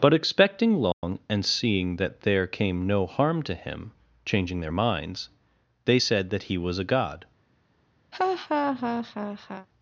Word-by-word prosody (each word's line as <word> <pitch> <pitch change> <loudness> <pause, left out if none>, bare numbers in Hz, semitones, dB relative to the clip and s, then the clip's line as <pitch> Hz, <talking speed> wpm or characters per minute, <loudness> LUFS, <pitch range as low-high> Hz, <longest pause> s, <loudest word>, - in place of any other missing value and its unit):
But 145 +3 +8
expecting 195 +7 +4
long 90 - -2
and 105 -3 0
seeing 95 -6 +1
that 95 -1 -3
there 95 -3 +2
came 95 -2 -2
no 100 -1 +2
harm 150 - +1
to 100 - -5
him, 85 - -11 0.3
changing 90 -1 -1
their 80 -2 -6
minds, 90 -2 -2 0.6
they 120 +1 +6
said 100 -6 +3
that 100 -2 -3
he 95 - -3
was 90 +1 -3
a 95 - -2
god. 130 +6 -1
95 Hz, 135 wpm, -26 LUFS, 90-130 Hz, 0.6 s, But